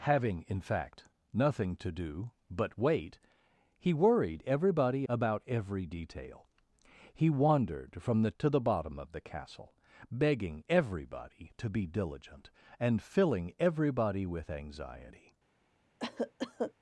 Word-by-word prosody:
Having, 120 - +2
in 95 -3 -4
fact, - - -4 0.3
nothing 115 -11 +1
to 90 - -7
do 90 +6 -8 0.2
but - - -3
wait, - - +1 0.6
he 180 - +2
worried 165 - +4
everybody 135 -3 +3
about 120 -4 0
every 100 -6 -3
detail. 85 0 -12 0.7
He 160 +1 +4
wandered 135 - +2
from 110 +2 +3
the 110 - +1
to 150 - +2
the 145 -1 +4
bottom 80 - 0
of 70 - -12
the - - -10
castle, - - -13 0.4
begging 115 - +1
everybody 90 - -1
to 115 - -5
be 105 -1 -2
diligent, 80 - -7 0.3
and 120 -3 +2
filling 150 - +1
everybody 140 - +2
with 85 -3 -7
anxiety. 75 +1 -12
110 Hz, 120 wpm, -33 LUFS, 85-145 Hz, 0.7 s, worried